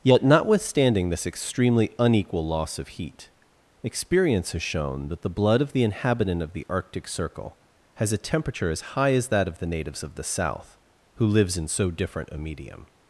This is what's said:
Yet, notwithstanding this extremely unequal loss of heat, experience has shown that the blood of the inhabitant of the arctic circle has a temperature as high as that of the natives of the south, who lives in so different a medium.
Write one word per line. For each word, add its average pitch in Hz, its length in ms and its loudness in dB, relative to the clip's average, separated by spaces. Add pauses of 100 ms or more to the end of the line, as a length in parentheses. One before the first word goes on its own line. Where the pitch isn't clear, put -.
Yet, 127 200 6
notwithstanding 135 840 4
this 85 180 -2
extremely 117 720 2
unequal 107 460 2
loss 80 340 -2
of 73 100 -10
heat, - 400 -12 (540)
experience 151 720 0
has 85 100 -4
shown 71 460 -4
that 85 120 -8
the 101 80 -4
blood 104 320 2
of 139 120 -2
the 131 100 2
inhabitant 104 580 0
of 80 120 -6
the - 140 -10
arctic - 400 -6
circle - 520 -8 (360)
has 107 160 -2
a 107 60 0
temperature 143 540 -4
as 80 100 -4
high 139 320 0
as 127 140 0
that 98 200 2
of 82 120 -10
the 87 80 -4
natives 78 340 -6
of 71 140 -12
the - 80 -10
south, - 560 -6 (360)
who 113 120 2
lives 104 300 4
in 80 100 -2
so 92 240 -2
different 82 400 -6
a 76 60 -12
medium. 76 540 -12 (220)